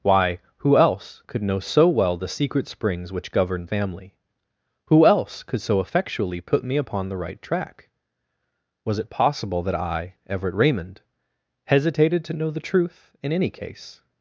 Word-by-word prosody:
Why, 95 -3 +3 0.2
who - - +4
else - - +2
could - - -5
know 95 -1 -1
so 150 - +5
well 90 - +2
the 95 +2 -6
secret 140 - -2
springs 90 -5 -4
which 90 -1 -7
governed 90 -2 0
family? 95 0 -5 0.7
Who 160 0 +8
else 205 - +4
could 120 -5 -5
so 100 -3 +1
effectually 95 - -2
put 105 - 0
me 130 +3 -1
upon 100 -8 -3
the 95 - -5
right 90 - -8
track? - - -6 0.9
Was 110 -1 -2
it 110 - -6
possible 100 -11 0
that 95 0 -2
I, 85 +1 -5
Everett 95 -1 -4
Raymond, 95 - +1 0.6
hesitated 155 +3 +3
to 165 - -6
know 160 0 -2
the 160 +1 -6
truth 175 +1 -1
in 140 +2 -4
any 185 +3 +1
case? - - -14
100 Hz, 165 wpm, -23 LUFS, 90-150 Hz, 0.9 s, Who